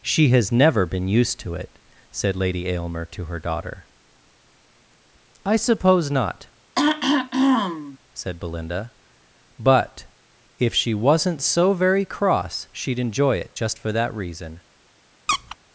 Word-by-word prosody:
"She 155 -4 +4
has 120 -5 +4
never 120 -5 +5
been 90 +2 -4
used 115 +4 +2
to 85 - -7
it," 85 - -10 0.3
said 95 -2 -2
Lady 90 -1 -2
Aylmer 85 -2 -4
to 85 +1 -10
her 85 +1 -7
daughter. - - -7 1.6
"I 210 +3 +3
suppose 185 -8 +3
not," 130 -9 -2 1.6
said 90 -3 -8
Belinda; 85 +6 -7 0.7
"but - - +3 0.5
if 120 -2 +1
she 115 - +2
wasn't 150 - +2
so 175 +7 +4
very 190 +1 +2
cross 185 - -1
she'd 125 -1 -4
enjoy 125 +3 +1
it - - -8
just 110 -1 -3
for 110 -1 -5
that 115 +1 -1
reason." 85 -4 -9
110 Hz, 120 wpm, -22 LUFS, 90-145 Hz, 1.6 s, never